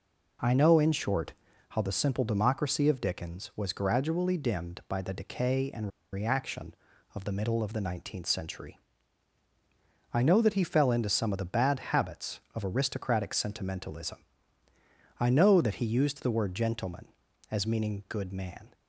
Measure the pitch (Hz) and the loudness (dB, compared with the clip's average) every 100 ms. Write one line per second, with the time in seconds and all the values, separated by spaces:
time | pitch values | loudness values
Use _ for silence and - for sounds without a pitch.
0 | _ _ _ _ 120 127 156 160 156 151 | _ _ _ _ 2 6 6 6 4 0
1 | - 95 - - _ _ _ - 95 - | 0 -2 -2 -12 _ _ _ -2 -2 0
2 | 143 127 113 101 113 135 147 - 147 131 | 0 0 0 4 2 2 -2 2 2 2
3 | 98 - 87 90 - - 98 - 98 117 | -2 -4 -8 -8 -10 -6 -6 0 2 2
4 | 147 165 180 180 131 92 87 87 - 98 | 0 -2 0 0 0 -2 -4 -10 -6 -4
5 | 95 95 - - 127 131 135 107 104 _ | -4 -6 -8 -2 0 0 -2 -4 -8 _
6 | _ 98 107 131 - - 80 - _ _ | _ -4 -2 -2 -4 -10 -10 -14 _ _
7 | _ 104 95 98 110 113 104 107 95 90 | _ -6 -4 -2 0 0 -2 -2 -4 -4
8 | - 95 82 - 82 - - - _ _ | -8 -8 -4 -4 -6 -10 -14 -16 _ _
9 | _ _ _ _ _ _ _ _ _ _ | _ _ _ _ _ _ _ _ _ _
10 | _ 120 131 202 214 196 180 156 135 120 | _ 0 4 4 4 2 2 4 4 2
11 | 104 - 113 95 90 113 135 139 - 147 | 0 0 0 -2 0 2 2 0 0 -2
12 | 90 80 - - _ 113 101 104 143 - | -2 -6 -12 -12 _ -6 -2 -2 -2 -4
13 | - 113 104 - 104 - 95 95 - 78 | 0 0 0 -4 -4 -4 -4 -4 -6 -8
14 | 85 - _ _ _ _ _ _ _ _ | -10 -12 _ _ _ _ _ _ _ _
15 | _ _ 123 131 202 190 117 - 117 117 | _ _ 2 6 6 6 4 -2 0 2
16 | 143 - 127 113 101 90 117 113 92 87 | 0 0 -2 0 -2 0 -2 -2 -6 -8
17 | - _ _ _ _ 107 101 113 107 101 | -14 _ _ _ _ -2 0 0 -2 -4
18 | - 107 92 95 92 - - _ | -6 -6 -4 -6 -6 -10 -18 _